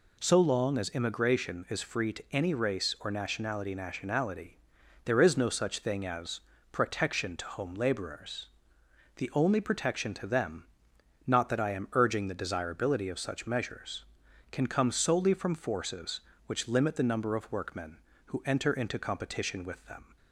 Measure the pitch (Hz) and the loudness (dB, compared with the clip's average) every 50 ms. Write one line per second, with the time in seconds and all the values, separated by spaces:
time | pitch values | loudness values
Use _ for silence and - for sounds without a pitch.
0 | _ _ _ _ - - 175 180 180 151 127 123 127 135 143 123 98 - - 135 | _ _ _ _ 4 6 6 8 8 6 4 4 2 2 0 0 -2 -2 -2 -2
1 | 120 113 110 - 117 120 127 120 - - 90 87 87 - 107 98 - - - 120 | -2 -2 0 2 4 4 4 2 0 -6 -8 -10 -8 -6 -6 -8 -8 -4 -2 -2
2 | 113 110 107 - - _ - 139 156 180 160 120 113 104 95 95 - - - - | -2 -2 -2 -6 -10 _ -2 0 0 0 0 0 0 -2 0 0 -2 -2 -4 -4
3 | - 107 101 104 101 - - - 110 110 107 104 101 98 95 95 92 87 - - | -6 -4 -4 -4 -4 -4 -4 -4 -4 -4 -4 -4 -4 -4 -6 -6 -6 -8 -8 -8
4 | - 98 110 135 131 104 90 82 82 - - _ _ _ _ _ - - - - | -6 -2 -2 -2 -2 -2 -6 -8 -12 -16 -20 _ _ _ _ _ -20 -20 -20 -10
5 | _ - 117 120 160 185 135 131 123 110 - - 110 98 - - - 113 101 98 | _ 2 6 8 8 8 8 6 2 2 2 0 -2 -2 -4 -4 -4 -2 -2 -2
6 | 98 90 85 85 85 - - - _ _ - _ _ _ - - 120 - - - | -2 -4 -6 -6 -8 -10 -10 -10 _ _ -20 _ _ _ -2 -2 -2 -2 0 -2
7 | 160 151 - - - 95 87 - - - - - 98 87 90 98 120 131 135 113 | -2 0 0 -4 -4 -4 -8 -8 -10 -10 -8 -8 -8 -6 -4 0 0 0 0 0
8 | 92 80 73 - - - - - - - _ _ _ _ _ _ _ _ _ _ | -4 -10 -10 -12 -12 -12 -12 -12 -14 -16 _ _ _ _ _ _ _ _ _ _
9 | _ _ _ - 123 - - 143 151 185 208 208 202 - 214 - - 135 110 - | _ _ _ -6 -6 -2 2 4 4 6 4 2 2 0 -2 0 0 -2 -2 0
10 | - 113 95 - - 98 120 131 107 80 80 82 - - _ _ _ _ _ _ | -4 -6 -6 -6 -4 0 0 0 0 0 -6 -12 -16 -18 _ _ _ _ _ _
11 | _ _ _ _ _ - 127 123 117 - 123 110 110 104 101 98 101 - - 127 | _ _ _ _ _ 4 4 4 4 4 0 0 0 -2 -2 -4 -6 0 4 4
12 | 123 110 110 107 101 95 92 92 101 87 98 90 87 85 82 80 117 143 143 110 | 4 6 4 0 -2 -2 -4 -4 -4 -2 -2 -2 -2 -4 -2 0 0 2 2 0
13 | 98 95 87 - - - 104 - - 113 120 123 107 - - - - - - - | 0 -4 -4 -6 -6 -8 -8 -8 -6 -2 -2 -2 -2 -4 -10 -14 -12 -12 -12 -12
14 | - - - _ _ - - - - - - - 131 120 - 139 131 123 107 - | -12 -18 -20 _ _ -20 -20 -20 -20 -10 -2 -2 -2 2 2 4 4 4 4 2
15 | - - 165 180 185 190 190 - - 180 165 - - 120 107 90 - - - 90 | 2 4 4 4 4 4 2 2 0 -2 -2 -2 -2 -2 -2 -2 -2 -6 -8 -6
16 | 82 - - - - - - _ _ - 113 - - - 117 127 139 156 - - | -8 -8 -8 -8 -12 -18 -20 _ _ -6 -4 -4 -2 2 4 4 4 4 2 2
17 | 135 120 113 110 107 107 107 110 - - - 101 - - - 95 82 78 80 - | 2 2 2 2 0 0 -2 -2 -2 -4 -6 -4 -6 -6 -8 -10 -12 -12 -14 -20
18 | _ _ _ _ _ - - 120 - 139 135 135 - 147 139 135 120 104 - - | _ _ _ _ _ -8 -8 -4 -2 0 0 2 2 2 2 2 -2 -2 -4 -4
19 | - - 101 - 101 - - - 101 - - 95 90 90 87 - - - - 87 | -2 -4 -4 -4 -4 -6 -4 -4 -4 -4 -4 -6 -6 -8 -8 -10 -12 -16 -16 -16
20 | - - - _ _ _ | -16 -20 -20 _ _ _